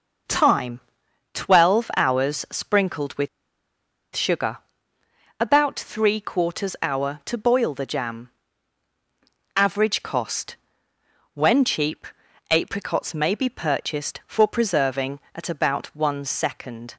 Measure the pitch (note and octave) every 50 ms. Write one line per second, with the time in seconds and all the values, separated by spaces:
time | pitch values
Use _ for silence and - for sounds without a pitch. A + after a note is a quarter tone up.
0 | _ _ _ _ _ - - - D#4 C#4 F#3+ C#3+ B2+ B2 A#2+ A#2+ _ _ _ _
1 | _ _ _ _ _ _ _ - - - F#3+ F3 E3+ F3+ G3+ A3+ A#3 - - -
2 | E3 C3+ B2+ C3 C3+ C#3+ D3+ - - _ - - - _ G#3+ G3+ G3 F3+ - D#3
3 | C#3+ C#3 - - C#3+ - _ _ _ _ _ _ _ _ _ _ _ _ _ _
4 | _ _ - - - - F3 - - A2+ A#2 - _ _ _ _ _ _ _ _
5 | _ _ _ _ _ _ _ _ A#3 A3 C#4 D4 D4 C#4+ C#4+ - - - - G#3+
6 | A3 G#3 G#3+ G#3+ - - - F#3 E3+ E3+ E3+ - G3+ F#3+ - - - D#3 C#3 C3+
7 | C#3 C#3 D3 D3+ _ - A#3+ G#3+ G#3+ B3 A#3+ C4 A#3+ E3+ C#3 - C#3 - - C#3
8 | B2 A#2 A2+ A2+ A#2+ B2+ _ _ _ _ _ _ _ _ _ _ _ _ _ _
9 | _ _ _ _ _ _ _ _ _ _ _ G3 G3+ G3 - G3+ G#3+ G#3+ G#3 -
10 | - - - B2+ A2+ - - - - - - _ _ _ _ _ _ _ _ _
11 | _ _ _ _ _ _ _ D3 D3 E3 A3+ C#4+ B3+ - - - D3 D3+ - _
12 | - - - _ _ _ _ _ _ _ E3 E3 - - - G3+ - - - G3+
13 | - - - D3+ D3+ E3+ G3+ - B3+ - _ - - D#3+ C#3 - _ - - D3
14 | D3 - - - _ _ - - G#3+ G#3+ - A#3 A#3 G3+ - D3+ C#3 C3+ A#2+ C3+
15 | C3 C3+ C#3 C#3+ _ _ _ D#3+ - - D#3+ C#3 D#3+ C#3 C#3 - - - _ D3
16 | D3+ D3 C#3+ C#3+ C#3+ C3+ - - - C#3+ - _ - C3 A#2+ A2+ A#2 A#2+ -